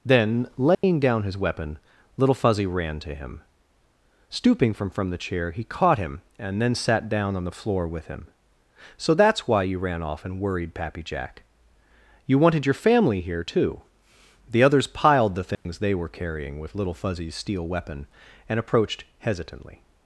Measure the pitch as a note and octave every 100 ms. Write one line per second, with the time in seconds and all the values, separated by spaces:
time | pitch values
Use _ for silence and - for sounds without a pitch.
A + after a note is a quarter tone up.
0 | B2 C3 G#2+ A#2 B2 - C3+ F#3 F#3+ E3
1 | C3 A2+ G2+ G2 F#2 - D#2 D#2 _ _
2 | _ - C3+ C3 A#2+ G#2 G2 F2+ E2 D2+
3 | D#2 C#2+ C2 C#2+ _ _ _ _ _ _
4 | _ _ _ - A#3+ A#3 A#2 G2+ G2 -
5 | F#2+ F2 - F#2 E2+ E2+ A2+ - F#3 C3
6 | E2 D2+ _ - G2 G2+ A#2+ A#2+ - A2
7 | A2 G#2+ G2+ F#2+ F2+ - A2+ F#2+ E2+ E2
8 | - C#2 D2 _ _ _ _ _ - -
9 | - D#3+ G#3+ - - G#2+ F#2+ F#2 F#2 E2+
10 | D#2+ D2+ F#2+ F#2 G2 F2+ E2+ - D#2 -
11 | D#2+ C#2+ B1+ - _ _ _ _ _ _
12 | _ _ - C3+ E3 D#3+ C3+ C3+ A3 A#3+
13 | F3 G2 F2 E2+ E2+ F#3 G#2 - _ _
14 | _ _ _ _ - A#2 C3+ C#3+ - -
15 | D3+ C#3+ A2 F#2 F2+ G2+ F2+ E2 G#2 F#2+
16 | E2 - F2 D#2 C#2 D2 D#2 G2+ F#2+ E2
17 | G2 E2+ E2 - - G2 E2 F2 - D2
18 | D2 _ - - - A2 - A#2+ G#2 -
19 | - _ A#2+ F2 - - - - _ _